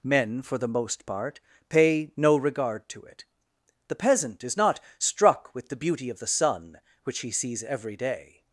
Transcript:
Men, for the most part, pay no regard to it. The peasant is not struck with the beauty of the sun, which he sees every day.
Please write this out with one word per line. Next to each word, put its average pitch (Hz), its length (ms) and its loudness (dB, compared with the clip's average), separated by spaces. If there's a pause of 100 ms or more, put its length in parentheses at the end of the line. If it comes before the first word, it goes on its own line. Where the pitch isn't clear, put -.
Men, 131 380 0
for 131 160 -6
the 120 100 -2
most 117 380 -4
part, 107 340 -6 (300)
pay 160 480 4
no 151 200 6
regard 131 520 -2
to - 140 -16
it. - 220 -20 (640)
The - 80 -6
peasant 254 480 0
is 123 140 -6
not 208 220 2 (180)
struck - 560 2
with - 160 -12
the 147 60 -6
beauty 135 340 -4
of 113 100 -10
the 110 80 -8
sun, 85 500 0 (260)
which - 160 -6
he 120 120 -8
sees 117 320 -6
every 113 340 -8
day. 117 460 -8 (100)